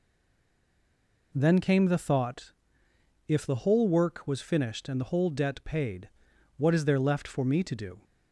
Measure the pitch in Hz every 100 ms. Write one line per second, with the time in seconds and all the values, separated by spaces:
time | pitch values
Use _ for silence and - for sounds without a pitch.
0 | _ _ _ _ _ _ _ _ _ _
1 | _ _ _ 143 147 185 180 190 190 175
2 | - 139 123 - - _ _ _ _ _
3 | _ _ - 151 - 127 196 226 220 165
4 | 170 - - 139 - 165 120 110 - 131
5 | 127 180 180 135 139 135 - 156 131 90
6 | - _ _ _ _ - 151 170 147 139
7 | 135 143 - - 127 151 190 117 98 90
8 | _ _ _